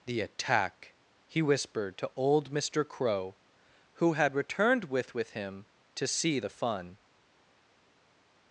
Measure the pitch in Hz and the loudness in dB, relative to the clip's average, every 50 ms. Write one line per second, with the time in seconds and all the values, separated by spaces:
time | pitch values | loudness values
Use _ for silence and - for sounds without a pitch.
0 | _ 123 120 113 98 - _ - - - 127 110 95 90 _ _ - - _ _ | _ -4 -2 -2 -2 -4 _ -8 0 2 2 2 2 0 _ _ -20 -20 _ _
1 | _ _ _ _ _ _ - 165 160 143 143 131 - - _ 113 104 95 - - | _ _ _ _ _ _ -2 0 4 4 2 2 0 -6 _ -6 -6 -4 -6 -6
2 | - - _ 135 131 139 147 156 147 131 143 147 139 - - 156 143 - - - | -8 -6 _ 0 2 4 4 4 2 0 -4 -4 -4 -2 -2 -2 -2 -2 -4 -2
3 | 131 117 104 98 92 95 95 _ _ _ _ _ _ _ _ _ _ _ _ - | 0 0 0 0 -2 -6 -12 _ _ _ _ _ _ _ _ _ _ _ _ 0
4 | 165 170 156 147 156 139 135 139 139 - - - 202 233 262 247 190 143 131 131 | 0 0 2 2 2 2 2 -2 -4 -4 0 2 4 4 4 2 0 -2 -2 -2
5 | 120 - - 120 110 - - 110 101 98 98 98 101 _ _ _ _ _ _ - | -2 -2 -4 -4 -4 -4 -4 -6 -6 -6 -8 -12 -16 _ _ _ _ _ _ -6
6 | 143 127 - - - 165 147 127 101 98 - - 135 120 107 95 87 90 92 _ | -4 -2 -2 0 0 0 0 0 -2 -4 -4 -2 -2 -2 -2 -4 -6 -10 -16 _
7 | _ _ _ _ _ _ _ _ _ _ _ _ _ _ _ _ _ _ _ _ | _ _ _ _ _ _ _ _ _ _ _ _ _ _ _ _ _ _ _ _
8 | _ _ _ _ _ _ _ _ _ _ | _ _ _ _ _ _ _ _ _ _